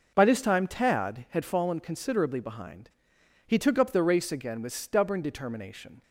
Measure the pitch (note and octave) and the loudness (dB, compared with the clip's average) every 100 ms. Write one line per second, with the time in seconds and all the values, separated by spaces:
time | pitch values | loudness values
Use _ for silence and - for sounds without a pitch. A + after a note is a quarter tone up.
0 | _ - G#3 C4 A3 F#3 F#3 - B3+ C3+ | _ 6 6 6 4 2 0 0 2 2
1 | G2 A2 B2 F3 - F#3 F3 E3 - D#3+ | -2 -6 -6 -6 -2 -2 -2 -4 -6 -6
2 | - A#3 D3 B2+ A2+ A2 F2 E2 A#2 _ | -2 0 0 -2 -8 -12 -14 -16 -20 _
3 | _ _ _ _ _ A3+ C#4+ C4 B3+ F#3 | _ _ _ _ _ 2 4 2 2 2
4 | E3+ F3 - D3 B2 A2+ A#2+ - - G#3+ | 4 2 0 -8 -6 -8 -8 -10 -2 0
5 | G3 G3 D3 - B2+ A2+ F#2+ - - - | 2 -2 -4 -6 -8 -8 -10 -14 -18 -20
6 | _ | _